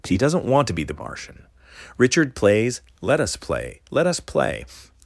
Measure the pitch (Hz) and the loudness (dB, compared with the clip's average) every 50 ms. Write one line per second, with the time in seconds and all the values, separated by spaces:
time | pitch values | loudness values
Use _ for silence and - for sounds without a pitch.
0 | - - - - 131 147 165 180 - 120 131 143 139 107 85 85 76 76 76 - | 0 0 0 2 2 2 2 0 0 2 2 2 2 2 -2 -4 -4 -6 -8 -12
1 | - - - - - - - - - _ _ _ _ _ - - - - - - | -12 -14 -14 -14 -16 -20 -20 -20 -20 _ _ _ _ _ -20 -20 -20 -18 2 2
2 | 123 127 - 170 160 135 - - 110 101 104 107 113 123 123 - _ _ _ _ | 4 4 4 2 0 0 -2 2 4 4 4 4 2 -2 -4 -8 _ _ _ _
3 | - 98 139 156 131 - - - - - 76 60 60 60 50 _ _ _ - 143 | -2 0 0 0 0 -4 -4 -8 -6 -6 -6 -6 -6 -10 -14 _ _ _ -2 0
4 | 160 180 175 - - - - 73 65 - 67 52 - - - - - - _ _ | 0 0 -2 -4 -8 -4 -2 0 0 0 -4 -8 -12 -16 -20 -20 -20 -20 _ _
5 | _ | _